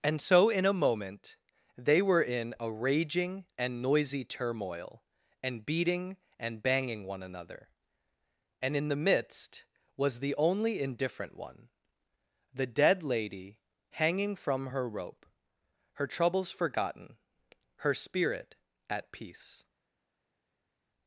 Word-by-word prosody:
And 155 +1 +1
so 180 +7 +8
in 190 -4 +2
a 195 - +5
moment 105 - -1 0.4
they 145 +8 +5
were 190 -4 +5
in 120 -3 -2
a 115 -1 -4
raging 165 - 0
and 125 -1 -2
noisy 140 0 +2
turmoil, 110 -8 -5 0.4
and 125 -4 -4
beating 175 +4 -1 0.2
and 115 -2 -6
banging 130 -5 +1
one 95 -1 -8
another; 90 -2 -13 0.9
and 135 +3 0
in 145 +1 0
the 145 - 0
midst 160 +7 +1 0.3
was 135 -3 0
the 140 +1 -1
only 200 +8 +2
indifferent 130 -2 -4
one - - -14 0.9
the 130 0 -1
dead 150 - +4
lady 105 -5 -4 0.3
hanging 195 +6 +1
from 135 -5 -2
her 130 -1 -3
rope, 105 - -9 0.7
her 140 - -2
troubles 175 +4 +1
forgotten, - - -3 0.6
her - - +1
spirit - - +1 0.3
at - - -5
peace. - - -11
135 Hz, 120 wpm, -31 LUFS, 120-175 Hz, 0.9 s, so